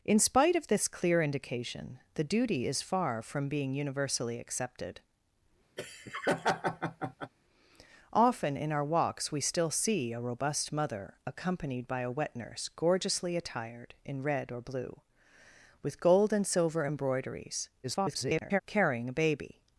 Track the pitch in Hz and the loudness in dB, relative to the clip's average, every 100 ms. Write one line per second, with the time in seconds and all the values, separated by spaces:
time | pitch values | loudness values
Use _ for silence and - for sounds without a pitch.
0 | - 214 - 247 320 349 - 202 - - | 4 4 6 6 6 4 2 0 0 0
1 | 175 170 151 139 - 123 120 - - 127 | 2 2 2 -2 -6 -6 -6 -8 -12 -14
2 | _ - 147 214 247 151 117 131 - 185 | _ -6 0 0 2 0 0 -2 -2 -2
3 | 160 113 - 147 139 147 135 135 147 135 | 0 -2 -4 -4 -2 -2 -2 -2 -2 -2
4 | 139 - 120 117 123 - 127 - 90 - | -2 -2 -2 -6 -6 -6 -6 -6 -10 -10
5 | _ _ _ _ _ _ _ - - - | _ _ _ _ _ _ _ -14 -14 -16
6 | - - - - 226 196 185 - 160 - | -14 -4 -2 0 0 0 -4 -4 -8 -8
7 | 143 - 143 _ _ _ _ - - - | -12 -10 -14 _ _ _ _ -20 -20 -20
8 | _ - 247 233 156 139 151 151 143 165 | _ 4 4 4 -2 -2 0 0 2 2
9 | 117 - - 147 - - 165 - - 202 | 2 0 -4 -2 0 0 0 0 0 0
10 | 117 117 120 120 143 147 - 147 151 107 | 0 -4 -4 -2 -2 -2 -2 -2 -2 -2
11 | 95 _ - - 180 180 143 127 120 127 | -8 _ -10 -6 -4 -4 -4 -4 -4 -2
12 | 123 127 151 120 107 113 - - 165 185 | -2 -2 -4 -4 -10 -8 -10 0 2 4
13 | 190 - 180 170 - - 113 120 120 - | 2 -2 -2 -2 -4 -8 -8 -12 -18 -16
14 | - 139 139 139 123 123 123 131 98 - | -8 -4 0 0 -2 -8 -6 -6 -6 -10
15 | _ _ _ - - - - _ 147 - | _ _ _ -20 -20 -20 -20 _ -6 2
16 | 175 185 208 208 196 - 165 160 143 147 | 6 8 6 2 2 2 2 2 -2 0
17 | 139 131 127 113 - - - _ 131 - | 0 0 -2 -10 -8 -8 -8 _ -4 0
18 | 196 - 135 160 - 196 - 214 175 120 | 0 0 0 0 2 0 2 4 4 4
19 | 123 127 160 147 - - _ | -2 2 2 2 -4 -14 _